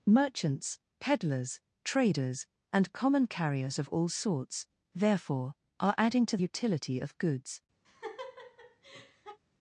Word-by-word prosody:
Merchants, 210 - +3 0.2
peddlers, 145 - 0 0.2
traders, 145 - +1 0.3
and 195 -1 +4
common 270 +2 +3
carriers 140 -9 -2
of 150 -3 -2
all 165 +3 +1
sorts, 170 - -2 0.3
therefore, 170 -10 +1 0.3
are 205 +1 +3
adding 230 +2 +5
to 225 - 0
utility 180 - -1
of 145 - -8
goods. 140 -6 -3
175 Hz, 100 wpm, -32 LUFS, 135-225 Hz, 0.3 s, adding